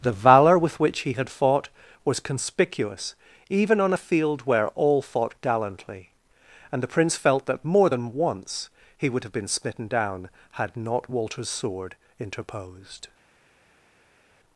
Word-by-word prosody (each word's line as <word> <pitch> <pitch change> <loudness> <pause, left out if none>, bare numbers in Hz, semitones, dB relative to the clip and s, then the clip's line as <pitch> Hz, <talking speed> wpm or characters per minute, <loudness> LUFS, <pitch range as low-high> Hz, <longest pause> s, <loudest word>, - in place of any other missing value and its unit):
The 125 -1 +1
valour 130 - +9
with 170 -3 -1
which 155 -1 +1
he 140 -4 -3
had 135 0 -4
fought 140 0 +1 0.3
was - - 0
conspicuous - - -3 0.3
even 205 +2 +3
on 190 -1 +2
a - - +3
field 155 -5 -1
where 110 -2 +2
all 145 -2 +2
fought 115 -4 -3
gallantly, 100 -6 -5 0.6
and 125 - -4
the - - -2
prince 165 +3 +2
felt 135 -2 +2
that 130 - -4
more 190 +3 +5
than 120 -6 -2
once 145 - -4 0.3
he 145 - -1
would 125 0 -3
have 110 - -14
been 100 - -6
smitten 115 +1 -4
down 100 -5 -3 0.2
had - - -6
not 115 +2 -4
Walter's 120 -1 -5
sword 95 -1 -6 0.2
interposed. 95 -2 -12
125 Hz, 150 wpm, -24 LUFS, 110-150 Hz, 0.6 s, valour